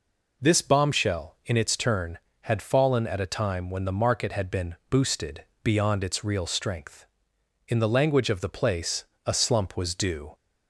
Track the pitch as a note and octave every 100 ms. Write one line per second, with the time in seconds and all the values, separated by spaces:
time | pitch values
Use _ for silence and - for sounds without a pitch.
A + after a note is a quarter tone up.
0 | _ _ _ _ C3 E3+ - C#3+ D3 -
1 | G#2+ E2+ D2+ _ - A#2 G#2+ - B2+ G2+
2 | E2+ E2+ _ _ - G#2+ - C3+ C3+ B2
3 | A2 F#2+ F#2+ - G#2 F#2 F2+ F#2+ F#2+ F#2+
4 | A#2+ A#2+ G#2 G#2 F#2 F#2+ F2 E2+ _ B2+
5 | C3 - D#2 D2+ - _ A#2 G#2+ G#2 G2+
6 | F#2 - G#2 G2+ E2+ - A2+ E2+ - -
7 | _ _ _ _ _ _ - A#2+ A2 B2
8 | D#3 C#3+ A2+ F#2+ F#2+ - B2 F2 E2 -
9 | - _ - - - A#2 F#2 - F2 -
10 | G2 D#2 D2 - _ _